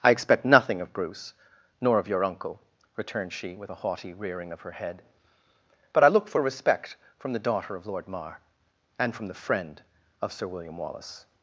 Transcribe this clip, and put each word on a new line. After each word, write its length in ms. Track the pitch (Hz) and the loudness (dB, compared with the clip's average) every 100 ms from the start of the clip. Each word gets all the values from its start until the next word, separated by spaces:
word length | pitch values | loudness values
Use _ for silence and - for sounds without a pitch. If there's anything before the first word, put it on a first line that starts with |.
"I 60 | 120 | 6
expect 340 | 120 - 117 | 4 4 4
nothing 360 | 127 139 - 92 | 8 6 6 -6
of 120 | 90 | -6
Bruce, 400 | - 85 - - _ _ _ _ _ | -6 -6 -8 -18 _ _ _ _ _
nor 200 | 123 110 | 4 4
of 80 | 95 | 2
your 160 | 95 | 0
uncle," 360 | 95 85 - - _ _ _ | 0 -2 -10 -12 _ _ _
returned 380 | - - 110 92 | -10 -6 -6 -6
she, 220 | - 98 | -8 -10
with 160 | 95 101 | -10 -12
a 60 | |
haughty 380 | 90 104 87 98 | -6 -4 -4 -8
rearing 400 | 90 101 90 87 | -10 -8 -8 -8
of 80 | 85 | -10
her 100 | 92 | -12
head; 320 | 85 92 90 _ _ _ _ _ _ _ _ _ | -8 -10 -10 _ _ _ _ _ _ _ _ _
"but 100 | 160 | 6
I 40 | 147 | 8
look 200 | 208 202 | 8 2
for 140 | 165 | 0
respect 560 | 131 131 - 117 - - _ _ | 0 0 0 0 -2 -18 _ _
from 160 | 135 | -6
the 60 | 117 | -4
daughter 360 | 120 104 - | -2 -2 -4
of 120 | 95 98 | -10 -8
Lord 200 | 95 85 | -8 -8
Mar, 340 | 92 80 87 _ _ _ _ _ - | -10 -10 -14 _ _ _ _ _ -4
and 160 | 123 | -4
from 120 | 117 101 | -4 -10
the 60 | |
friend 460 | - - 107 82 76 _ _ _ _ | -10 -2 -2 -2 -16 _ _ _ _
of 120 | 104 | -8
Sir 140 | - 95 | -6 -8
William 300 | 90 82 82 | -8 -10 -8
Wallace." 480 | 80 - - - _ _ | -8 -8 -14 -20 _ _